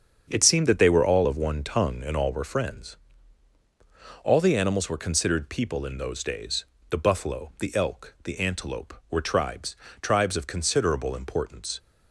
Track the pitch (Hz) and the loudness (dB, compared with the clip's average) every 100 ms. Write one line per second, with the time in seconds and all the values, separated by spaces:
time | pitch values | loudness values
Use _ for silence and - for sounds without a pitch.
0 | _ _ _ - - 165 147 98 90 85 | _ _ _ 4 4 6 4 6 6 6
1 | - 92 90 73 78 76 71 117 80 62 | 6 4 4 0 -2 -2 -2 0 0 -2
2 | 67 76 67 67 67 135 87 - - - | -4 -2 -2 -2 -4 -4 -4 -8 -18 -20
3 | _ _ _ _ _ _ _ _ _ _ | _ _ _ _ _ _ _ _ _ _
4 | - - - 139 185 120 95 98 90 80 | -20 -8 2 4 6 2 2 0 -2 -6
5 | - 80 87 82 73 - 120 69 69 67 | -2 0 0 0 -2 -6 -4 -4 -6 -6
6 | 64 67 - 55 53 - - _ _ 87 | -8 -6 -6 -8 -6 -8 -8 _ _ 2
7 | 101 92 78 65 78 - 95 104 82 - | 2 2 -4 -8 -10 -8 -4 0 -2 -4
8 | - _ - 78 92 90 71 62 - - | -20 _ -10 -4 -4 -4 -6 -8 -10 -20
9 | _ 82 - 95 69 58 - - - - | _ -4 0 0 0 -6 -12 -14 -20 -14
10 | - 104 104 92 - 90 82 147 95 71 | 0 2 2 -2 -6 -4 0 2 2 0
11 | 65 64 64 - 60 60 - - _ _ | -4 -6 -4 -4 -4 -10 -12 -12 _ _
12 | _ | _